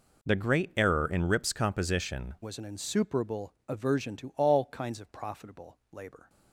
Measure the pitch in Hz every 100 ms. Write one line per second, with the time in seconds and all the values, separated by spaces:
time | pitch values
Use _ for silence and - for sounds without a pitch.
0 | _ _ - 101 110 147 - - 104 78
1 | 78 90 85 110 - - 107 101 85 90
2 | - 67 64 67 107 104 107 101 - 202
3 | 208 131 110 107 101 _ - 117 131 139
4 | 120 98 127 - 147 147 127 - 123 107
5 | 101 - 104 104 104 98 85 _ _ 104
6 | 95 - _ _ _